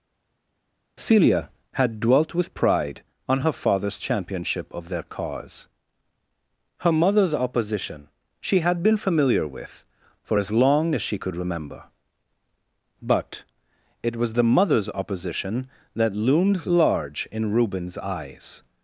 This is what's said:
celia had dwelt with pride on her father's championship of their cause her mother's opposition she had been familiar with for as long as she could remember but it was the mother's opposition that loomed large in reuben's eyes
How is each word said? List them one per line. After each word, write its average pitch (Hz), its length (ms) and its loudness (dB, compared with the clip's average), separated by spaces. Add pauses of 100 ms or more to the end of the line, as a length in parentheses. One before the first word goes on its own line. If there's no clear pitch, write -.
(1000)
celia 120 500 4 (260)
had 117 260 0
dwelt 131 340 2
with 170 200 -4
pride 82 480 0 (260)
on 131 140 0
her 151 100 2
father's 101 480 0
championship 92 720 -4
of 85 160 -10
their 85 140 -4
cause - 640 -8 (1080)
her 170 140 2
mother's 175 440 2
opposition 107 720 -4 (340)
she 190 180 0
had 170 220 0
been 214 160 4
familiar 131 500 2
with - 380 -12 (380)
for 104 160 0
as 101 160 0
long 143 420 4
as 110 80 -4
she 98 160 -4
could 90 160 -6
remember 85 480 -6 (1200)
but 117 400 0 (600)
it 117 120 -2
was 113 200 -2
the 120 100 4
mother's 123 440 4
opposition 95 800 -4 (300)
that 113 180 0
loomed 160 500 2
large 98 640 0
in 110 220 -2
reuben's 95 460 0
eyes - 680 -8 (200)